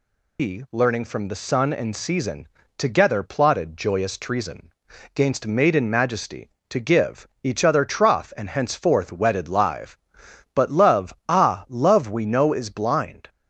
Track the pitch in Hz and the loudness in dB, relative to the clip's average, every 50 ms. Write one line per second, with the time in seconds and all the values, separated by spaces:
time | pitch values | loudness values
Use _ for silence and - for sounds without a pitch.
0 | _ _ _ _ _ _ _ - 143 101 90 104 135 _ - 113 123 123 117 117 | _ _ _ _ _ _ _ -6 -6 -6 -6 -10 -14 _ -2 2 2 2 2 -2
1 | 117 - - 117 104 95 101 - - - 147 127 135 143 151 - 117 110 104 - | -6 -6 -6 -6 -6 -6 -8 -10 -4 -2 0 0 2 0 -2 -4 -6 -6 -6 -6
2 | - - 175 180 127 101 76 73 73 _ _ _ _ _ _ - - 131 104 175 | -6 -4 -4 -2 -4 -6 -8 -10 -14 _ _ _ _ _ _ -6 -6 -2 2 2
3 | 196 196 120 101 95 _ - - 147 151 135 101 82 80 80 - - 110 98 95 | 4 4 2 -2 -4 _ 0 2 2 2 2 0 -4 -8 -12 -6 -2 -2 0 0
4 | 95 95 - - - - 120 123 104 87 69 - _ _ _ _ _ _ - - | -2 -4 -8 -12 -8 -6 -6 -6 -6 -8 -12 -16 _ _ _ _ _ _ -20 -20
5 | - - _ - 139 139 127 - - 107 107 120 143 170 160 151 123 107 107 120 | -20 -8 _ 0 0 0 0 -4 -4 -2 0 2 2 4 4 2 0 2 0 0
6 | 127 127 117 101 - - - 62 57 _ _ _ _ _ - 131 113 147 170 156 | 0 0 -2 -8 -8 -12 -14 -16 -16 _ _ _ _ _ -8 -6 0 2 4 4
7 | 92 60 58 - - _ _ _ - 131 117 - - 165 151 147 139 - - - | 4 2 -4 -14 -20 _ _ _ -6 -4 -2 2 2 2 4 2 0 0 0 2
8 | 208 220 151 82 - - - - 104 92 - 139 127 - - - - 180 143 107 | 4 4 4 2 -2 -10 -12 -12 -12 -6 -4 -4 -4 -4 -6 -4 0 2 2 2
9 | 90 - 87 85 104 113 104 95 82 82 92 101 104 87 71 60 - - - _ | 0 -4 -4 0 0 2 2 0 -4 -2 0 0 0 0 -2 -6 -14 -16 -20 _
10 | _ _ _ - - - - - _ _ _ 139 127 - 143 165 202 185 127 104 | _ _ _ -20 -20 -20 -20 -20 _ _ _ 0 0 2 4 4 6 6 6 2
11 | 92 90 - _ _ - 165 190 175 123 92 92 92 _ 127 120 131 175 214 202 | 0 -6 -14 _ _ 0 2 4 4 2 2 -2 -10 _ -4 0 4 4 4 4
12 | 135 107 101 117 110 104 113 127 147 151 147 - 123 107 - - 107 113 139 156 | 2 -2 -6 -4 -2 0 2 2 2 2 0 -2 -6 -8 -6 -4 -2 0 0 -2
13 | 113 85 - 90 - - _ _ _ | -2 -6 -12 -20 -20 -20 _ _ _